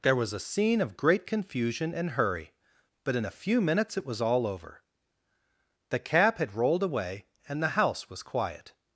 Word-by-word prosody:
There 130 - +5
was 115 -4 -1
a 105 - -5
scene 215 - +2
of 190 - -3
great 165 +8 +4
confusion 160 - -2
and 170 0 -3
hurry, 90 -6 -1 0.5
but 135 - -1
in 120 -3 0
a - - -9
few 235 +5 +2
minutes 200 +5 +1
it 195 - -3
was 120 -3 -5
all 115 0 +2
over. 95 -5 -9 1.1
The - - 0
cab 205 +9 +5
had 100 - -3
rolled 145 - +2
away, 100 - -3 0.2
and 145 +2 -4
the 160 -1 +1
house - - +1
was - - -10
quiet. - - -5
140 Hz, 190 wpm, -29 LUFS, 115-190 Hz, 1.1 s, There